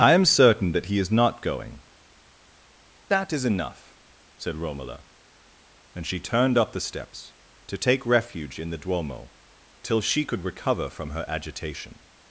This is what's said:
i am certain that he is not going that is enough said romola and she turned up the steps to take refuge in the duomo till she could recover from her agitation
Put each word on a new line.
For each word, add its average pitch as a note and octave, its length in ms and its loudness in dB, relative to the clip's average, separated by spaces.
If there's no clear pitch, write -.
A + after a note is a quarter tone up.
i B2+ 120 8
am F#3 120 6
certain A2+ 460 6
that E2 160 0
he G2+ 100 0
is F#2+ 140 0
not A2+ 320 2
going B1+ 360 -4
that F#3+ 220 0
is C3+ 140 -2
enough F#2 480 -2
said E2 200 -6
romola C#2+ 480 -6
and F2 140 -8
she F2+ 120 -4
turned B2 380 2
up A2+ 160 2
the G2 80 -4
steps - 520 -12
to G2+ 100 -8
take C3+ 260 2
refuge A2 540 0
in E2 140 -6
the D#2+ 80 -6
duomo D2+ 500 -4
till A2+ 180 0
she D3+ 240 0
could F#2+ 180 -6
recover F2+ 460 -2
from D2+ 220 -10
her D#2+ 160 -6
agitation D2+ 720 -8